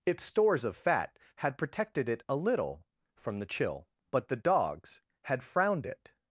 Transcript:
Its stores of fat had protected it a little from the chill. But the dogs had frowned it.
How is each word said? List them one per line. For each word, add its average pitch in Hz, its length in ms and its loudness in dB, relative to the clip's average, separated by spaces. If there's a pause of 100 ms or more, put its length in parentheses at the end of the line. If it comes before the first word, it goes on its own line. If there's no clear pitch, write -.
Its 175 180 0
stores - 400 2
of 104 120 -2
fat 127 440 0 (180)
had 143 200 -2
protected 151 520 -4
it 117 180 -2
a 135 80 0
little 139 500 -2 (300)
from 104 220 -6
the 101 80 -6
chill. 82 420 -4 (220)
But - 180 0
the 135 80 -2
dogs 107 680 0 (220)
had 131 200 -2
frowned 185 420 0
it. - 280 -12 (160)